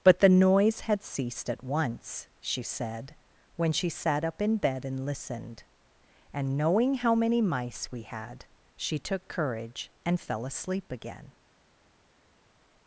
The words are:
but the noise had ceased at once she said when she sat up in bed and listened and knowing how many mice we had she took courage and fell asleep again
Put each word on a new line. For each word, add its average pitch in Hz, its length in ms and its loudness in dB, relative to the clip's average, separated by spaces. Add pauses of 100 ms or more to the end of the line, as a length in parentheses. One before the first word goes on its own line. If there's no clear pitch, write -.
but 180 160 10
the 196 100 8
noise 190 520 6
had 208 220 0
ceased - 460 -6
at 117 140 -6
once 135 640 -4 (120)
she - 240 -6
said 117 520 -8 (400)
when 165 160 0
she 170 180 -2
sat 147 360 0
up 165 160 -4
in 214 160 2
bed 131 260 0
and 131 220 -4
listened 117 560 -8 (720)
and 135 240 -2
knowing 202 380 2
how 247 180 2
many 226 260 2
mice 131 520 -2
we 120 100 -8
had 117 460 -12 (280)
she - 220 -4
took - 320 -4
courage 117 640 -4 (140)
and 175 120 2
fell 117 280 -6
asleep 185 440 -6
again 123 440 -12 (1500)